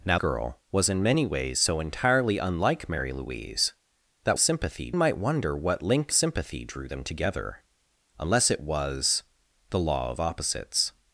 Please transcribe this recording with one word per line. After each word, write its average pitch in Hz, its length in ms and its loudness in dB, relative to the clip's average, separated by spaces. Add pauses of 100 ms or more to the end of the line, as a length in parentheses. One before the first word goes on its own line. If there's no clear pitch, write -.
Now, 90 140 4
girl 62 460 0 (100)
was 95 180 2
in 95 140 0
many 131 240 4
ways 65 320 -2
so 80 220 2
entirely 117 580 2
unlike 92 500 0
Mary 67 240 -2
Louise 60 600 -4 (500)
that - 160 2
sympathy - 580 0
might 160 220 2
wonder 101 380 0
what 85 260 0
link 117 300 2
sympathy 85 520 0
drew 67 240 -10
them 67 160 -6
together, 78 580 -4 (560)
unless 110 320 2
it 104 100 0
was 71 600 -2 (480)
"the 98 80 0
law 69 320 0
of 62 100 -6
opposites." - 760 -2 (220)